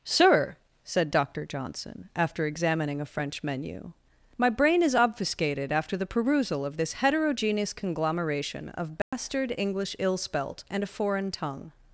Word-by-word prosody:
"Sir," 360 +3 +6 0.3
said 165 -5 0
Doctor 145 +2 +1
Johnson, 140 +6 -8
after 165 -2 0
examining 155 -2 0
a - - -4
French 145 +1 -5
menu, 145 +4 -6 0.5
"my 245 0 +5
brain 295 +9 +5
is 295 -7 +4
obfuscated 170 - +2
after 155 +5 0
the 195 - -2
perusal 235 - +1
of 140 +2 -6
this 160 +10 -2
heterogeneous 240 -9 +2
conglomeration 160 -4 -2
of 160 -3 -7
bastard 260 0 -3
English 195 -1 -2
ill 185 -1 +2
spelt, 150 -6 -4
and 200 +1 -2
a 200 - -7
foreign 195 -2 -1
tongue. 155 -2 -7
180 Hz, 145 wpm, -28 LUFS, 150-225 Hz, 0.5 s, Sir